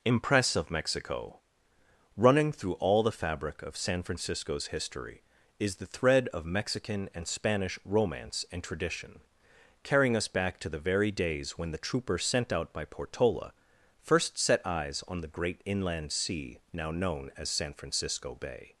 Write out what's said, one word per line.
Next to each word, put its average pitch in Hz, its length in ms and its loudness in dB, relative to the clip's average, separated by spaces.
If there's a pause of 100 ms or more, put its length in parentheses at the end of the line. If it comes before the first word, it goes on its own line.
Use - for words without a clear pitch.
Impress 127 520 4
of 82 160 0
Mexico 65 680 -4 (760)
Running 143 340 8
through 95 280 -4
all 104 240 6
the 113 80 4
fabric 76 500 -4
of 73 160 -12
San 90 240 -2
Francisco's 82 680 -6
history - 540 -8 (380)
is 101 160 -2
the 95 100 -12
thread 127 440 2
of 85 140 -6
Mexican 98 720 -4
and 85 140 -8
Spanish 101 580 -2
romance 92 680 0
and 90 120 -6
tradition, - 560 -6 (640)
carrying 131 340 4
us 104 100 0
back 92 320 0
to - 100 -6
the 78 100 -6
very 98 320 4
days 80 400 -2
when 85 180 -6
the 78 140 -6
trooper 113 340 -2
sent - 340 0
out 82 220 -2
by 80 100 -6
Portola - 680 0 (460)
first - 400 2
set - 260 4
eyes 78 420 -2
on 90 140 -4
the 80 60 -8
great 85 380 -4
inland 87 460 -2
sea 71 460 -4 (160)
now 80 160 -4
known 80 480 -2
as 76 100 -8
San 76 240 -4
Francisco - 640 -6
Bay. - 340 -12 (100)